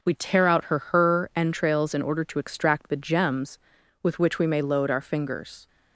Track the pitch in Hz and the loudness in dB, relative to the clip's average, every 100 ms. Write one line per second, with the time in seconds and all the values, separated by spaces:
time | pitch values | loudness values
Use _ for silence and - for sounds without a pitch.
0 | - - - 190 180 170 - 147 - 175 | -2 -4 0 4 4 2 2 -4 0 2
1 | 170 175 - 170 165 165 156 151 151 147 | 4 2 -2 -2 -2 0 0 2 0 -2
2 | 143 156 160 147 - - 160 151 _ 143 | -2 -2 -2 -6 -6 -2 0 0 _ -6
3 | 143 165 175 131 139 - _ _ _ _ | 0 0 2 -2 -6 -10 _ _ _ _
4 | 175 - 170 - 160 151 143 143 139 131 | -4 2 0 2 0 0 0 0 0 -2
5 | - 151 143 95 - - - _ _ | -2 -4 -4 -6 -10 -18 -20 _ _